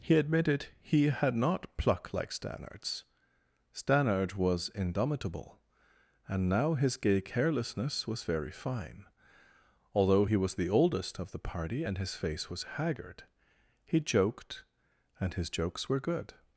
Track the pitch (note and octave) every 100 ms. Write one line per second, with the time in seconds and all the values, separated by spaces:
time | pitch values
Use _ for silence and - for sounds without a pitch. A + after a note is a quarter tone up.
0 | - D#3+ D3 D#3+ E3 C#3 - - - D3+
1 | D3 C3+ C#3 A#2 C3+ F#3 - - - F#2+
2 | - F#2 - - - - - - - -
3 | _ _ _ _ _ _ _ - - C#3
4 | C3+ F#2+ F#2 F#2+ F#2 F2 - G2+ F#2 F2+
5 | C3 D3 F#2 D#2+ - - _ _ _ _
6 | _ _ - G2 F#2 G2 D3+ C#3+ C3+ -
7 | G#2+ G2 - B2 D#3 C#3 A#2 - C3+ -
8 | - A2 - D#2+ D2 - - B2+ D#2+ -
9 | - _ _ _ _ _ _ _ _ G#2+
10 | F#2+ F#2+ G#2 G#2 F#2 - F2 G#2+ F3 G#2+
11 | - - F2 - - F2 E2 B2 D#3+ F#2
12 | F#2+ - F2 D#2 - F2 - - E3 C#3+
13 | F2+ - - _ _ _ _ _ _ D#3+
14 | D3+ G#2+ G2 - - - _ _ _ _
15 | _ _ F#2 - E2 - E2+ - - C3+
16 | E3 E3 C#3+ - _